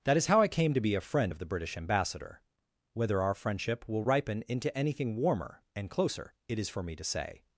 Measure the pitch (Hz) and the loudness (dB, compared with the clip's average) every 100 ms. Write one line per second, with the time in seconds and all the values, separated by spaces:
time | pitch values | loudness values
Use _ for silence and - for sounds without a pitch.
0 | - 151 156 214 208 - 160 131 107 98 | 4 4 6 6 6 4 4 4 2 0
1 | - 147 101 82 82 90 82 - 82 101 | 0 0 0 -2 -4 -4 -4 -6 0 0
2 | 87 76 - - _ _ _ _ _ 113 | 0 -4 -12 -14 _ _ _ _ _ -2
3 | 113 98 95 98 110 98 - 120 - 110 | 2 4 2 2 -2 -2 -4 -4 -4 -2
4 | 107 135 - 107 - 123 143 135 147 143 | 2 2 0 -6 -2 -2 -2 -2 -2 0
5 | 127 110 160 113 64 - _ 104 101 - | -4 0 0 0 -4 -12 _ -8 -4 0
6 | 185 - - _ - 110 98 101 87 80 | 0 -2 -12 _ -6 -4 -4 -4 -6 -6
7 | - 87 80 - _ | -6 -4 -6 -10 _